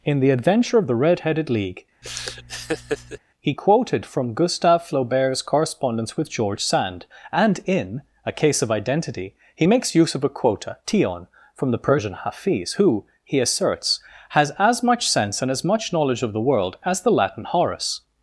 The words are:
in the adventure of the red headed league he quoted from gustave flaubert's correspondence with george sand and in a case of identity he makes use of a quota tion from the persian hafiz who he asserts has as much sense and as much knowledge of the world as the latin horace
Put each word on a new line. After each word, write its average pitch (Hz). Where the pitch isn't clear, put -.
in 143
the 135
adventure 202
of 180
the 120
red 160
headed 160
league 98
he 147
quoted 196
from 123
gustave 170
flaubert's 131
correspondence 127
with 156
george 101
sand 95
and 185
in 135
a 110
case -
of 110
identity 110
he 160
makes 226
use 165
of 135
a -
quota -
tion 92
from 131
the 113
persian 107
hafiz 107
who 147
he 143
asserts -
has 151
as 240
much 240
sense 104
and 131
as 131
much 196
knowledge 135
of 110
the 110
world 101
as 180
the 240
latin 110
horace -